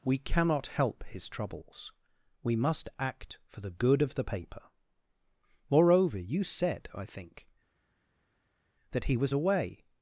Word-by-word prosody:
"We 130 +1 +1
cannot 155 +1 0
help - - -2
his - - -5
troubles. - - -10 0.5
We 120 -1 0
must 140 +7 0
act 130 -2 -6
for - - -16
the 100 - -8
good 125 - +3
of 145 -3 0
the 130 - -1
paper. 100 -8 -10 1.0
Moreover, 175 - +6
you 115 - -3
said, 180 -1 +1
I 100 - -9
think, 95 -3 -15 1.4
that - - -2
he 130 - +1
was 140 +2 +2
away?" 180 +6 0
140 Hz, 140 wpm, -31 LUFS, 115-165 Hz, 1.4 s, Moreover